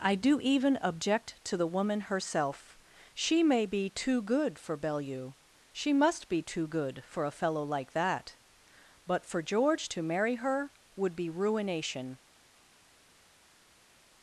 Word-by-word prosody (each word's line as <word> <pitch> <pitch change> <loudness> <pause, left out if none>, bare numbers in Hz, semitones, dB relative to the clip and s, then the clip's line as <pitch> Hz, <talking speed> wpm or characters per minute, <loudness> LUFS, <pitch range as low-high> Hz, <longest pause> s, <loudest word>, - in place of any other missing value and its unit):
I 195 +1 +5
do 270 +8 +4
even 270 +1 +4
object 205 +5 -1
to 200 - -2
the 170 -1 +2
woman 200 +4 0
herself; 180 -8 -3 0.3
she 330 +1 +4
may 245 -8 +5
be 195 -2 -2
too 255 +4 0
good 255 +5 +1
for 160 -3 -6
Bellew; 140 -4 -5 0.4
she 295 - 0
must 310 +3 +4
be 335 -3 +1
too 165 - -4
good 135 -5 -4
for 160 -5 -4
a 145 - -3
fellow 155 -1 -1
like 145 -3 -4
that! 175 +3 -1 0.7
But 180 -1 -1
for 175 -3 -3
George 275 - +2
to 175 - -4
marry 195 +9 +1
her 270 +3 -1 0.2
would 190 -3 -2
be 175 -1 -3
ruination. 165 -9 -2
195 Hz, 145 wpm, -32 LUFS, 160-250 Hz, 0.7 s, I